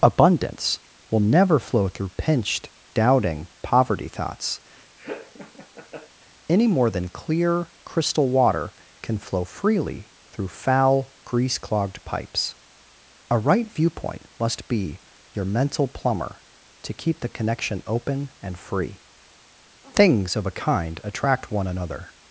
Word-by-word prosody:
Abundance -, -, +5 dB, 0.3 s
will 110 Hz, -, +4 dB
never 155 Hz, -, +6 dB
flow 100 Hz, -4 st, +1 dB
through 95 Hz, +1 st, -6 dB
pinched, 125 Hz, -, 0 dB, 0.2 s
doubting, 110 Hz, -, +3 dB
poverty -, -, +2 dB
thoughts, -, -, -4 dB, 1.9 s
any 205 Hz, +8 st, +5 dB
more 130 Hz, -, +4 dB
than 90 Hz, -4 st, -3 dB
clear, 170 Hz, -, 0 dB, 0.2 s
crystal 150 Hz, -4 st, +1 dB
water 130 Hz, -1 st, +3 dB, 0.3 s
can 110 Hz, -2 st, -3 dB
flow 95 Hz, -3 st, -3 dB
freely 195 Hz, -, -1 dB, 0.2 s
through 100 Hz, -4 st, -5 dB
foul, 135 Hz, +7 st, +3 dB
grease 125 Hz, +2 st, 0 dB
clogged 100 Hz, -2 st, -3 dB
pipes. -, -, -2 dB, 0.7 s
A 120 Hz, -, +4 dB
right 220 Hz, -, +3 dB
viewpoint 165 Hz, -2 st, -2 dB, 0.2 s
must 115 Hz, 0 st, -1 dB
be 100 Hz, -11 st, -3 dB, 0.4 s
your 100 Hz, -, -3 dB
mental 135 Hz, +8 st, +1 dB
plumber -, -, -3 dB, 0.4 s
to -, -, -7 dB
keep 165 Hz, -1 st, -2 dB
the 120 Hz, -, -3 dB
connection 110 Hz, -4 st, -3 dB
open 135 Hz, +5 st, -3 dB
and 95 Hz, -3 st, -8 dB
free. -, -, -5 dB, 0.9 s
Things 115 Hz, -, +5 dB
of 105 Hz, -3 st, -2 dB
a 95 Hz, -, -4 dB
kind 80 Hz, -1 st, -1 dB
attract 130 Hz, +6 st, 0 dB
one 100 Hz, -2 st, -1 dB
another. 90 Hz, -2 st, -7 dB
120 Hz, 120 wpm, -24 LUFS, 100-145 Hz, 1.9 s, never